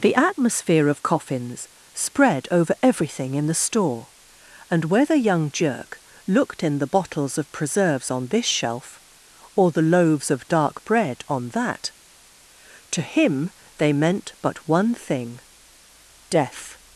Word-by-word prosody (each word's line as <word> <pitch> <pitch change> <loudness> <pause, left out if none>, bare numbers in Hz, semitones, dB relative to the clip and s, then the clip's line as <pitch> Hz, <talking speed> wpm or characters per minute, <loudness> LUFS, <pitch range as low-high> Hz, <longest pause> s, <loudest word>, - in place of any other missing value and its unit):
The - - +4
atmosphere 235 - +3
of 145 -1 -1
coffins 130 -7 -3 0.2
spread 260 - +2
over 175 -2 +3
everything 150 - 0
in 145 +1 -1
the 160 - 0
store, 165 - 0 0.6
and 165 -2 +1
whether 250 - +3
young 185 - +2
Jerk - - -3 0.2
looked - - 0
in 145 -3 0
the 145 - -2
bottles 150 -6 -2
of 155 -2 -4
preserves 155 -3 0
on 125 -1 -4
this 225 - 0
shelf 120 - -2 0.6
or 190 -3 +5
the 165 +1 +1
loaves 160 -3 +3
of 135 -5 -2
dark 155 -4 0
bread 220 - 0
on 130 -4 -4
that, 240 - -3 1.0
to - - -1
him 180 - +1 0.3
they 150 -2 +3
meant 165 +7 0
but - - -4
one 190 +9 +2
thing: 125 - -6 0.9
Death - - -2
160 Hz, 140 wpm, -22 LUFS, 140-195 Hz, 1.0 s, or